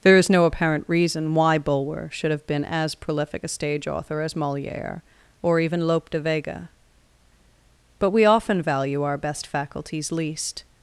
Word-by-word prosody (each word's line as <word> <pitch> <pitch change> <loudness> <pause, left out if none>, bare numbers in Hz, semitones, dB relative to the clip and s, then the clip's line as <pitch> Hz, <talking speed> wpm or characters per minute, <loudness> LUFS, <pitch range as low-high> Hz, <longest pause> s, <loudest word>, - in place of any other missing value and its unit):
There 190 0 +11
is 185 0 +6
no 180 -3 +7
apparent 160 -2 +1
reason 165 -2 +1
why 160 0 +5
Bulwer 145 0 -2
should 160 +2 -2
have 150 0 -4
been 145 -1 -1
as 160 -2 -2
prolific 150 0 -5
a 165 - -6
stage 150 -2 -3
author 155 0 -4
as 160 0 -4
Molière 145 +4 -5 0.4
or 170 -1 +3
even 165 0 0
Lope 165 -1 0
de 165 - -2
Vega. 150 - -4 1.3
But 195 -1 +3
we 225 -1 +6
often 215 -3 +5
value 140 -2 -1
our 145 0 -1
best 150 0 -5
faculties 150 +2 -6
least. 160 -1 -4
155 Hz, 165 wpm, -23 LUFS, 150-165 Hz, 1.3 s, There